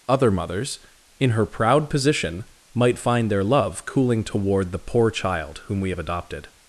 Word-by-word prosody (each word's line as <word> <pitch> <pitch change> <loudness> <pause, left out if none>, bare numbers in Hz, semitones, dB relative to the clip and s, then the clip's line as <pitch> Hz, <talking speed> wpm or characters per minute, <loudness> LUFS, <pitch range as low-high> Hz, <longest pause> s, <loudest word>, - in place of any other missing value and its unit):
Other 130 -2 +4
mothers, 95 +9 -4 0.4
in 130 -2 +3
her 110 -1 +2
proud 140 +9 +2
position, 140 - 0 0.3
might 120 +1 +3
find 120 -3 +1
their 100 -2 +1
love 135 +7 +1
cooling 120 -5 +1
toward 100 -2 -1
the 100 - -6
poor 115 +5 +2
child 85 -9 -4
whom 100 -1 -3
we 95 -1 -2
have 90 -1 -5
adopted. 85 +1 -7
110 Hz, 170 wpm, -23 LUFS, 95-125 Hz, 0.4 s, Other